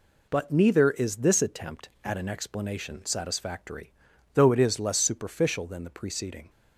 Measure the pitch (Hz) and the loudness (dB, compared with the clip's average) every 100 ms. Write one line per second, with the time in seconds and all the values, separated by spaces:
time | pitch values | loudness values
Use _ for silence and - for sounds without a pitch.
0 | _ _ _ 143 - 151 214 165 139 - | _ _ _ -4 0 4 6 6 4 4
1 | 117 107 143 196 113 - 80 78 - _ | -4 2 2 2 0 -4 -12 -14 -18 _
2 | 107 98 92 104 - 104 101 101 - 73 | -8 -6 -6 -8 -8 -8 -6 -8 -10 -12
3 | 92 101 85 - 92 87 - - - _ | -6 -6 -6 -8 -8 -10 -12 -14 -14 _
4 | _ _ _ - 139 120 123 107 104 98 | _ _ _ 6 6 6 2 2 -2 0
5 | - 110 104 - 165 - 87 90 85 - | -2 -2 -10 0 0 0 -8 -10 -12 -10
6 | 98 - 95 87 80 _ _ | -8 -8 -8 -12 -18 _ _